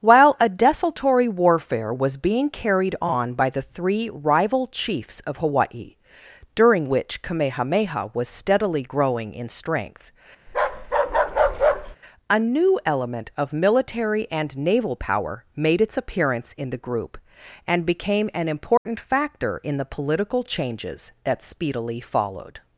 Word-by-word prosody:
While 260 Hz, +6 st, +10 dB
a 230 Hz, -, +5 dB
desultory 260 Hz, -, +3 dB
warfare 170 Hz, -, +1 dB
was 135 Hz, +2 st, -1 dB
being 225 Hz, -, +1 dB
carried 190 Hz, -, 0 dB
on 125 Hz, -8 st, -1 dB
by 130 Hz, +1 st, +2 dB
the 135 Hz, -, -4 dB
three 190 Hz, +10 st, -3 dB
rival 180 Hz, -, +2 dB
chiefs 255 Hz, -, -2 dB
of -, -, -6 dB
Hawaii, -, -, -1 dB, 0.6 s
during 220 Hz, -, +5 dB
which 135 Hz, -, -1 dB
Kamehameha 150 Hz, -, -2 dB
was 120 Hz, 0 st, -1 dB
steadily 195 Hz, -4 st, +2 dB
growing 125 Hz, -5 st, -2 dB
in 120 Hz, 0 st, -9 dB
strength, 160 Hz, +7 st, -4 dB, 2.2 s
a 205 Hz, +1 st, +4 dB
new 310 Hz, -, +3 dB
element 125 Hz, -6 st, -2 dB
of 145 Hz, 0 st, -3 dB
military 215 Hz, +4 st, +1 dB
and 155 Hz, -4 st, -3 dB
naval 180 Hz, -, 0 dB
power -, -, -4 dB
made 155 Hz, +7 st, +3 dB
its 220 Hz, -, 0 dB
appearance 135 Hz, -, -1 dB
in 135 Hz, -3 st, -8 dB
the 125 Hz, -, -6 dB
group, 120 Hz, -2 st, -7 dB, 0.5 s
and 175 Hz, -1 st, +1 dB
became 205 Hz, +4 st, 0 dB
an 170 Hz, -2 st, -3 dB
important 230 Hz, +9 st, 0 dB
factor 285 Hz, +3 st, -2 dB
in 145 Hz, -2 st, -5 dB
the 135 Hz, -, -3 dB
political 160 Hz, -, -2 dB
changes 125 Hz, -, -4 dB
that -, -, -2 dB
speedily 120 Hz, -7 st, -1 dB
followed. 100 Hz, -4 st, -4 dB
170 Hz, 130 wpm, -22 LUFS, 135-220 Hz, 2.2 s, While